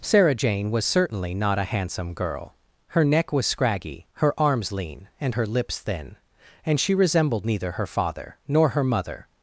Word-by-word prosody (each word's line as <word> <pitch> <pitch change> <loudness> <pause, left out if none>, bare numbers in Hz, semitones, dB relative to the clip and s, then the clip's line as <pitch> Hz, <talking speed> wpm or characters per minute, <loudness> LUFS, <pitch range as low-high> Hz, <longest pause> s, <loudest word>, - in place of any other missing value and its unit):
Sarah 185 -10 +5
Jane 105 -4 -1
was 115 -2 0
certainly 105 - +1
not 100 +1 0
a - - +1
handsome 90 -3 -4
girl. - - -6 0.3
Her 165 -2 +3
neck 155 +3 +2
was 140 -4 +1
scraggy, 115 - -1
her 150 0 +1
arms 135 -9 +2
lean, 95 -1 -8
and 130 -6 -2
her 115 0 0
lips 120 +3 -2
thin; 80 -10 -7 0.5
and 150 -3 +2
she 195 - +3
resembled 160 - +3
neither 100 -6 -2
her - - -3
father - - -4
nor 155 +1 +4
her 145 - 0
mother. 125 -4 -2
115 Hz, 180 wpm, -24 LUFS, 100-150 Hz, 0.5 s, Sarah